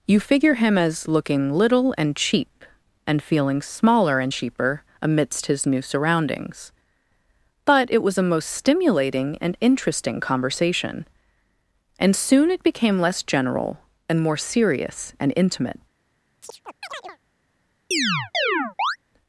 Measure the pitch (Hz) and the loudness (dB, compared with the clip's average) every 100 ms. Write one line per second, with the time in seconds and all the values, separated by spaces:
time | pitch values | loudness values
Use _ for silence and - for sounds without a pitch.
0 | - 202 - 277 311 240 226 196 170 160 | 4 2 4 4 4 4 2 2 0 -2
1 | - 156 - 143 139 147 226 247 262 - | -2 -2 0 -2 0 2 2 2 0 0
2 | 151 147 - 180 - _ - _ _ _ | -2 -2 -2 -2 -2 _ -20 _ _ _
3 | - 151 - 156 139 139 - - 220 233 | -4 -4 0 0 0 -2 -6 0 4 4
4 | 170 131 131 - 123 - 123 147 _ _ | 4 2 -2 -4 -6 -2 -2 -2 _ _
5 | 156 156 147 - - 143 143 131 - 139 | 0 0 0 -4 -4 -2 0 -2 -2 -2
6 | 156 170 147 - - - - _ _ _ | 0 0 0 -4 -8 -14 -20 _ _ _
7 | _ _ _ _ _ _ - 277 254 226 | _ _ _ _ _ _ 2 4 4 0
8 | 196 190 180 160 - - - 330 349 165 | 0 0 0 0 -4 -2 2 4 4 2
9 | 135 131 139 156 170 185 240 262 - - | 0 -2 -4 -4 -6 0 2 2 0 -2
10 | - 117 - 131 127 - 175 180 - - | -6 -6 -2 -2 -2 0 -2 -2 -6 -10
11 | - _ _ _ _ _ _ _ _ - | -14 _ _ _ _ _ _ _ _ 0
12 | 190 190 - 269 320 370 339 - 226 190 | 0 2 4 4 4 2 -2 0 0 2
13 | 175 190 - 143 131 131 - - _ _ | 0 -2 -2 -2 0 -2 -6 -8 _ _
14 | - 165 160 151 - 240 214 139 - - | -4 0 0 -2 -2 0 2 0 -4 -10
15 | - - 139 - 185 - 123 - _ _ | -18 -4 -2 2 0 0 -6 -6 _ _
16 | _ _ _ _ - - - - 659 605 | _ _ _ _ -20 -20 -20 -18 -16 -16
17 | 381 339 _ _ _ _ _ _ _ 330 | -16 -20 _ _ _ _ _ _ _ -2
18 | 240 160 117 679 508 359 247 - - - | 0 -4 -4 -4 -2 -2 -4 -4 -6 -6
19 | _ _ | _ _